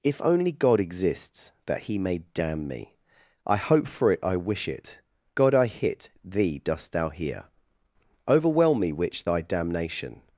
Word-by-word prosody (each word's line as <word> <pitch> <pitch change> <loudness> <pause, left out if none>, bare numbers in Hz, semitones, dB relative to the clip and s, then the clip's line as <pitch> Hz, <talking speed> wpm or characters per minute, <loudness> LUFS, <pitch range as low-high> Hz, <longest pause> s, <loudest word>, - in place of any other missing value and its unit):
If 145 0 0
only 175 +2 +3
God 125 -7 +4
exists, 90 -1 -3 0.2
that - - -2
he 105 - -4
may 90 -3 -2
damn 80 -3 -3
me. 65 -3 -11 0.5
I 105 - +3
hope 150 +9 +3
for - - +2
it - - +1
I 95 0 0
wish 100 +3 -2
it. - - -8 0.4
God, 135 0 +5
I 130 -2 +6
hit 110 - -4
Thee 90 -6 -1
dost - - -2
Thou 80 -2 -1
hear? - - -7 0.8
Overwhelm 160 0 +5
me 85 - 0
which 75 - -2
Thy 85 -1 0
damnation. 85 -1 -4
95 Hz, 160 wpm, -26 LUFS, 85-135 Hz, 0.8 s, I